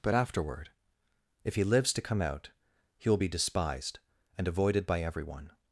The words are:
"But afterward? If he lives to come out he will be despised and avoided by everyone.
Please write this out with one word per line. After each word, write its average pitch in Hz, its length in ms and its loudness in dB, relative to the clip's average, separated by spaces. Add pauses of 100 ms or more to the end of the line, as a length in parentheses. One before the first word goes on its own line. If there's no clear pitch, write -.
"But 110 140 2
afterward? 82 560 -2 (720)
If 107 120 -4
he 104 80 2
lives 123 300 4
to - 80 -2
come 104 200 -2
out 73 300 -4 (460)
he - 120 0
will 104 80 6
be 92 120 0
despised 80 680 -2 (380)
and 92 100 -2
avoided 98 400 2
by 85 160 0
everyone. 73 500 -6 (200)